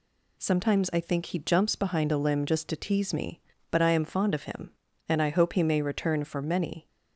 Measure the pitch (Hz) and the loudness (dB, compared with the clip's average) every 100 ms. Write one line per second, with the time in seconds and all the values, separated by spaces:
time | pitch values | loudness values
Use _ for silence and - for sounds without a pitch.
0 | _ _ _ _ - 180 220 202 185 170 | _ _ _ _ 0 2 4 2 2 -2
1 | - 175 - 165 - 175 208 - 190 165 | 0 -2 -2 -6 2 2 2 -2 -2 0
2 | 151 147 147 143 143 160 - 156 - 202 | 0 0 0 0 0 -2 -2 -8 -2 -2
3 | 196 - - - _ _ _ 170 165 165 | 0 -4 -4 -10 _ _ _ 2 4 2
4 | 156 180 208 151 - - - _ _ _ | 0 -2 0 -2 -6 -10 -12 _ _ _
5 | - 156 151 160 170 185 160 151 143 139 | -2 0 2 4 2 4 2 2 0 -2
6 | 165 151 147 143 147 180 175 - _ _ | 0 0 -2 -6 -2 -2 -2 -6 _ _
7 | _ | _